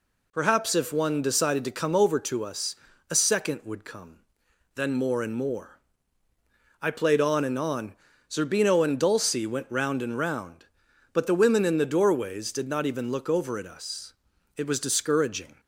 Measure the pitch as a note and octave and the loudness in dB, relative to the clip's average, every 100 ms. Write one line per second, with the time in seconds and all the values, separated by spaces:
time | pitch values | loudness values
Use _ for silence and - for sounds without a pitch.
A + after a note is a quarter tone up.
0 | _ _ _ D#3+ D#3+ A3+ A3 E3+ - D3+ | _ _ _ -2 2 2 2 0 0 -2
1 | D#3 D3+ C3+ B2+ D#3 C#3 B2+ - D#3 F3+ | 0 0 0 0 0 0 -4 -4 0 4
2 | G3+ D3+ - B2 G#2 G2+ - - _ _ | 4 2 -2 -6 -6 -6 -8 -8 _ _
3 | _ E3+ - G3+ - C3+ A2 G#2+ - G#2 | _ 0 2 2 0 -6 -8 -10 -12 -16
4 | F2 D#2+ _ _ _ _ _ - C#3 C3 | -18 -20 _ _ _ _ _ -6 -2 0
5 | C3 B2 A2+ A2+ C3+ A2+ - - _ _ | 0 0 -2 -4 -4 -4 -10 -20 _ _
6 | _ _ _ _ _ _ _ _ D#3 D#3 | _ _ _ _ _ _ _ _ -6 0
7 | D#3 D3 D3 D3+ C#3 B2+ D#3+ C3 G#2+ - | 2 4 4 2 0 -2 -2 -4 -8 -14
8 | _ _ _ - D3 G3+ G3+ F3+ D#3 C3+ | _ _ _ -4 -2 2 4 4 4 2
9 | E3 A3 - B2+ A2 B2+ - B2 C#3 C3+ | 2 2 0 -2 -2 -4 -4 -2 -2 -2
10 | A#2+ A#2 E3 C3+ F#2 E2+ - _ _ _ | -4 -2 -2 -4 -8 -18 -20 _ _ _
11 | _ E3+ E3 F3+ A3+ A3 F#3 D#3 D3 D#3+ | _ -2 2 4 6 6 2 2 2 4
12 | G3+ D3 G2+ G2 G#2+ C3+ C3 D3 C#3+ B2 | 4 2 -2 -6 -6 -6 -4 -2 -2 -2
13 | A#2+ C3 - E3+ B2+ A2 F#2 D#2+ - - | -4 -4 0 -2 -2 -8 -8 -14 -12 -12
14 | - _ _ _ _ - D3 C3+ C3+ - | -14 _ _ _ _ -8 -4 -2 0 -2
15 | - D3+ C#3 G2 F2+ - | 2 2 0 -4 -14 -20